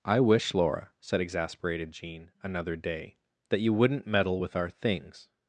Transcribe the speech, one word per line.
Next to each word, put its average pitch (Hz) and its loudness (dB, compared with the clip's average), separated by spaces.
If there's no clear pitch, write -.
"I 104 2
wish, 113 4
Laura," 85 0
said - -2
exasperated 85 -4
Jean, 82 -14
another 87 -4
day, 82 -8
"that 104 2
you 110 2
wouldn't 127 2
meddle 95 2
with 87 -4
our 87 -2
things. - -4